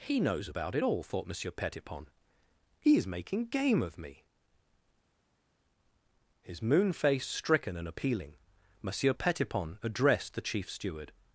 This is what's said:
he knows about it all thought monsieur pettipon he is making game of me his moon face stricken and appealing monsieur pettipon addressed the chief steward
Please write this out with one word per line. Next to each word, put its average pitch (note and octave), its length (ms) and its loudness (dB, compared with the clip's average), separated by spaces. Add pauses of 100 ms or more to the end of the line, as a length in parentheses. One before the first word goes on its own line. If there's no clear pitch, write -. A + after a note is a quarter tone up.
he C#4+ 160 0
knows G2 300 0
about E2+ 300 -4
it E3+ 80 0
all E3+ 200 0
thought - 240 -4
monsieur F2 240 -6
pettipon D#2+ 580 -8 (680)
he D4+ 200 6
is F#2 80 0
making F#2+ 420 -4
game C4+ 340 2
of F2 140 -4
me D2 280 -12 (2250)
his - 200 -10
moon E3 300 4
face C#3 340 2
stricken - 520 0
and E2+ 100 -4
appealing E2+ 480 -2 (460)
monsieur - 320 2
pettipon A2 720 0
addressed A#2+ 500 2
the - 80 -6
chief - 300 -4
steward D#2 420 -6 (240)